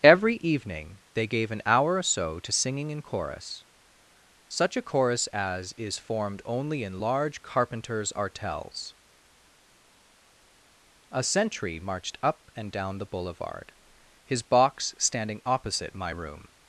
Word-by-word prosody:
Every 215 +10 +11
evening 100 - -2 0.2
they 110 -1 +1
gave 110 0 0
an 110 -2 -5
hour 145 - +6
or 190 - 0
so 80 - +2
to 95 +4 -7
singing 140 +7 +2
in 150 0 -6
chorus - - -6 0.9
such - - +2
a - - +2
chorus 130 - +3
as 95 -3 -3
is 105 -4 -5
formed 105 -3 -4
only 135 +3 -2
in 95 0 -7
large 145 +6 0
carpenters' 115 -3 -1
artels. - - -5 2.2
A 130 0 -1
sentry 190 - +1
marched 95 -2 -5
up - - 0
and 110 -3 -9
down 95 0 -4
the 100 - -7
boulevard, 90 -3 -8 0.5
his 120 -4 -1
box 130 +3 +5
standing 110 -3 +2
opposite 125 -6 0
my 90 -3 -5
room. 80 -3 -9
115 Hz, 135 wpm, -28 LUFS, 95-135 Hz, 2.2 s, Every